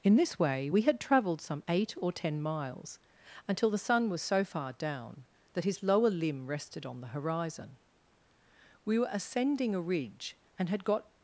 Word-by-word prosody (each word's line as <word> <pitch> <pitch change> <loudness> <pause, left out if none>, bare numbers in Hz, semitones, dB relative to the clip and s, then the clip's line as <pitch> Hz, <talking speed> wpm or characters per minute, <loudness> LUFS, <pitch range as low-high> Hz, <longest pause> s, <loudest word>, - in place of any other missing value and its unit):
In 200 +1 +9
this 320 - +4
way 140 -4 +2
we 200 +8 +4
had 300 -2 +4
travelled 210 - +3
some 150 -1 -6
eight 200 +6 +1
or 180 -1 -1
ten 155 -4 -3
miles 150 -4 -5 0.5
until 200 +3 +3
the 210 - +1
sun 235 +2 +3
was 170 -4 -3
so 195 -1 +2
far 150 -8 -6
down, 140 -4 -7 0.3
that 175 -1 -2
his 200 -1 -1
lower 205 +4 +6
limb 155 -7 -2
rested 145 -1 -7
on 125 -1 -9
the 125 - -11
horizon. 160 +5 -5 1.1
We 220 +1 +2
were 245 - +2
ascending 250 +4 0
a 185 - -1
ridge, 165 - -4 0.2
and 185 -2 0
had 205 0 -2
got 215 0 +1
180 Hz, 180 wpm, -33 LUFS, 150-210 Hz, 1.1 s, In